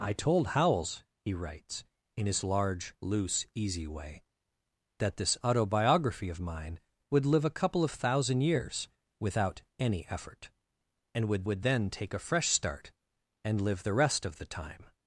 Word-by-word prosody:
"I 100 0 0
told 160 - +2
Howells," - - +3 0.2
he 100 - -3
writes, 85 -3 -8 0.3
in 105 - -1
his 100 -1 +1
large, 95 -2 -1
loose, 95 -1 0
easy 95 -7 -3
way, 75 -1 -11 0.7
"that - - -1
this - - +3
autobiography 120 - +3
of 85 -1 -7
mine 85 -1 -8 0.3
would 140 -1 +4
live 155 +1 +5
a 155 - 0
couple 185 -2 +2
of 155 - +1
thousand 130 0 +2
years, 160 +3 +1 0.3
without - - -1 0.2
any 110 -10 -1
effort, - - -10 0.6
and 115 -2 0
would 100 -3 0
would 100 -2 -2
then 125 -5 +3
take 100 0 -7
a 100 -1 -5
fresh 170 -2 +3
start - - +2 0.5
and 110 -1 0
live 100 -3 -1
the 105 - -1
rest 145 0 +4
of - - -8
the - - -10
time.'" - - -11
105 Hz, 165 wpm, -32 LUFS, 95-130 Hz, 0.7 s, live